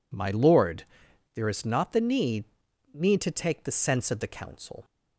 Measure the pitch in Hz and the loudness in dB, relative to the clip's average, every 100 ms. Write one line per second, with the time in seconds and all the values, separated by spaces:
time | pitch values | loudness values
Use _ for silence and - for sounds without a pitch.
0 | _ 101 95 107 147 165 90 82 - - | _ -6 -4 4 6 8 4 -2 -14 -20
1 | - _ _ - 110 98 113 120 185 226 | -20 _ _ -4 -4 -2 -2 -2 0 0
2 | 233 262 143 110 - _ _ _ _ 147 | 0 0 0 -2 -6 _ _ _ _ -2
3 | 185 202 185 - 170 156 - - - 127 | 2 2 0 -4 -4 -4 -6 -4 0 0
4 | - 107 107 - - - - - - _ | -2 -4 -6 -10 -14 -16 -16 -18 -18 _
5 | _ | _